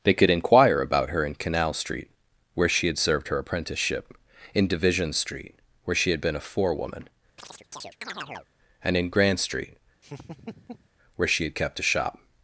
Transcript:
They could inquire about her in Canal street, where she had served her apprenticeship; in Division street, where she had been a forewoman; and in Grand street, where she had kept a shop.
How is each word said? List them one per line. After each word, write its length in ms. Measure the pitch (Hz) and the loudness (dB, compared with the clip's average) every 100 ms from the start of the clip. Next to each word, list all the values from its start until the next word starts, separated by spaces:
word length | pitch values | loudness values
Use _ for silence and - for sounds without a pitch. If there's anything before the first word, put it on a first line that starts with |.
They 100 | - | 4
could 160 | 92 92 | 6 6
inquire 520 | 87 - 120 131 73 | 4 6 8 8 4
about 280 | 67 69 65 | 2 0 2
her 120 | 80 | -2
in 120 | 73 | -4
Canal 380 | 73 - 82 80 | -4 -4 0 0
street, 340 | 76 - 64 - _ _ _ _ | -2 -6 -8 -10 _ _ _ _
where 140 | - 87 | 0 2
she 180 | - 87 | 2 -2
had 100 | 76 | 0
served 300 | - 76 - | 0 0 -2
her 100 | 71 | -6
apprenticeship; 760 | - 87 73 - - 64 - - _ - - | -4 -6 -4 -4 -4 -4 -8 -20 _ -20 -4
in 120 | 104 95 | 0 0
Division 460 | 87 92 85 82 | 2 2 2 -2
street, 420 | 71 - - - _ _ _ | -2 -4 -8 -14 _ _ _
where 100 | - | -4
she 160 | 90 92 | 0 0
had 100 | 80 | 0
been 140 | 85 | -2
a 40 | 73 | -4
forewoman; 680 | - - 92 76 - - - _ _ - - - - - - - 233 277 147 110 - _ _ _ | -6 -2 0 -2 -6 -10 -16 _ _ -20 -20 -20 -18 -16 -16 -14 -14 -12 -12 -12 -14 _ _ _
and 140 | - 90 | -2 0
in 120 | 87 | 0
Grand 300 | 101 98 95 | 2 4 2
street, 380 | - 65 - - _ _ - 143 - 160 - - - 233 _ _ _ - | -2 -6 -8 -16 _ _ -18 -16 -16 -16 -16 -16 -18 -20 _ _ _ -4
where 120 | 85 | -2
she 160 | - | 0
had 100 | 78 | -2
kept 240 | - 73 - | -4 -6 -2
a 40 | |
shop. 360 | - - - - _ _ | -2 0 -2 -8 _ _